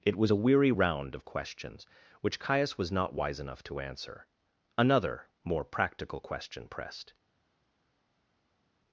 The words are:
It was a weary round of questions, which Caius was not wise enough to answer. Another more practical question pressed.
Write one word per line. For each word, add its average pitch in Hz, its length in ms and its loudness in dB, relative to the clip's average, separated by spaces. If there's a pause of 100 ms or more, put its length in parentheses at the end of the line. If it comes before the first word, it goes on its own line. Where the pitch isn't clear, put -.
It 101 120 4
was 104 160 4
a 107 60 6
weary 131 360 4
round 85 460 2
of - 100 -12
questions, - 600 -10 (340)
which - 180 -2
Caius 139 380 0
was 90 140 -2
not 92 220 0
wise 71 260 -4
enough 69 260 -10
to 69 140 -6
answer. 65 480 -10 (500)
Another 117 460 4 (200)
more 82 220 -2
practical - 540 -4
question - 480 -10
pressed. - 460 -12 (1800)